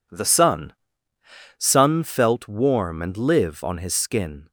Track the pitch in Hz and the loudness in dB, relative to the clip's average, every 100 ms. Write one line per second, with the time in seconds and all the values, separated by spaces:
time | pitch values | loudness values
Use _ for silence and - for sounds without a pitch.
0 | _ 90 208 - 170 80 73 _ _ _ | _ -6 0 4 4 2 -10 _ _ _
1 | _ _ _ - - _ - 139 143 160 | _ _ _ -20 -20 _ 2 4 4 2
2 | 156 - 113 120 - 104 139 123 87 80 | -4 0 2 2 -4 -2 0 2 -2 -4
3 | 87 95 131 165 87 73 - 85 87 - | -6 -4 0 2 0 -4 -8 -6 -4 -4
4 | - 113 85 73 78 | -2 -4 -4 -10 -18